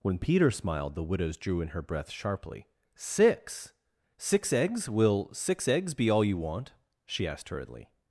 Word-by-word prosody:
When 95 -2 -1
Peter 160 - +5
smiled 75 - -4
the 85 - -4
widows 85 -1 -3
drew 90 0 -2
in 80 - -5
her 85 +1 -6
breath - - -6
sharply. - - -7 0.3
"Six 225 +3 +2 0.4
six 200 0 +1
eggs 195 - +1
will 105 -2 +3
six 185 +11 -1
eggs 175 -2 +2
be 120 -5 +2
all 110 0 +5
you 100 -3 +1
want?" 80 -1 -6 0.3
she - - -3
asked - - -8
hurriedly. - - -11
100 Hz, 170 wpm, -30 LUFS, -, 0.4 s, Peter